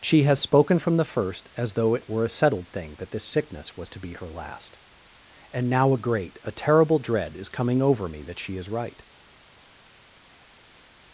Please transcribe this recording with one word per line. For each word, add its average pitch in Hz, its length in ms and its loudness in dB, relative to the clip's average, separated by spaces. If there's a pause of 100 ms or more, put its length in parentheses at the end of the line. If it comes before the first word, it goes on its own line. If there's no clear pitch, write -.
"She 156 220 4
has 139 180 4
spoken 151 380 4
from 165 180 0
the 160 80 2
first - 500 -4
as 120 180 -4
though 113 200 2
it - 160 -4
were 110 140 0
a 113 60 -2
settled 110 420 0
thing 80 240 -10
that - 160 -12
this 90 120 -4
sickness - 540 -4
was 85 120 -10
to - 100 -14
be 90 140 -10
her 87 160 -12
last; 76 500 -14 (760)
and 123 160 -2
now 131 240 4
a 131 40 2
great, 107 460 -4
a 107 80 -6
terrible 156 460 4
dread 101 400 -2
is 95 120 -6
coming 127 340 0
over 117 260 2
me 76 140 -12
that 85 160 -10
she 95 180 -8
is 90 100 -8
right. 113 360 -8 (2000)